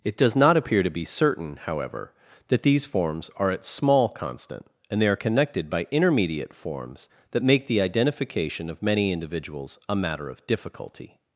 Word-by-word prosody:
It 105 0 -4
does 125 -5 +4
not 145 +5 +7
appear 110 -10 +2
to 90 - 0
be 85 0 -6
certain, 85 - -1
however, - - -7 0.3
that - - +2
these 145 0 +4
forms 80 - -3
are 95 -1 +1
at 95 - -5
small 140 -4 +3
constant, - - -10 0.2
and 105 - -1
they 110 - +5
are 100 - +3
connected 115 - 0
by 85 0 -2
intermediate 135 - +1
forms 65 0 -10 0.2
that - - 0
make 135 +1 +5
the 110 -4 +2
identification 115 - -1
of 85 - -11
many 105 -2 +2
individuals 80 -5 -7
a 105 - -1
matter 80 -7 -3
of - - -15
difficulty. - - -7
100 Hz, 175 wpm, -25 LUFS, 80-135 Hz, 0.3 s, not